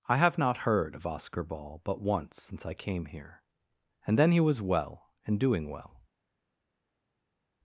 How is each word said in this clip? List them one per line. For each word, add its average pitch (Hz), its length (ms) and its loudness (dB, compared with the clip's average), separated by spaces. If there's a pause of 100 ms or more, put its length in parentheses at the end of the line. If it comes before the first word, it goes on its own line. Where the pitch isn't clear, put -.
I 123 100 2
have 165 200 2
not 127 200 2
heard 92 380 0
of 80 100 -14
Oscar 82 380 -6
Ball 76 400 -10
but 98 180 -2
once 98 400 -2
since - 240 -10
I 82 80 -6
came 90 320 -4
here, - 380 -16 (600)
and 110 120 4
then 156 140 6
he 170 80 4
was 151 220 4
well 82 500 0 (140)
and 104 140 0
doing 101 300 2
well. 73 300 -12 (1600)